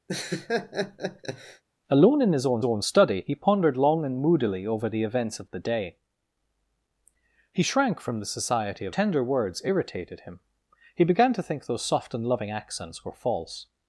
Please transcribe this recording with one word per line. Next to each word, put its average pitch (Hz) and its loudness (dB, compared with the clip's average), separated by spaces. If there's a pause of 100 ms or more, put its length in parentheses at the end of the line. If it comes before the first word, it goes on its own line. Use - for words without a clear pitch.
(1900)
Alone 220 6
in 196 4
his 135 0
own 120 0
own 110 0
study, 107 4
he 139 -2
pondered 175 2
long 151 2
and 131 -4
moodily 123 2
over 110 -2
the 110 -2
events 110 -2
of 101 -16
the 95 -8
day. 104 -4 (1600)
He 185 0
shrank 262 0
from 113 -4
the 101 -8
society 107 -4
of 95 -6
tender 185 0
words 120 -2
irritated - -4
him; - -18 (540)
he 180 4
began 233 4
to - -4
think 147 -6
those 117 -4
soft - -2
and 113 -4
loving 113 -2
accents 101 -10
were 95 -10
false. - -6 (220)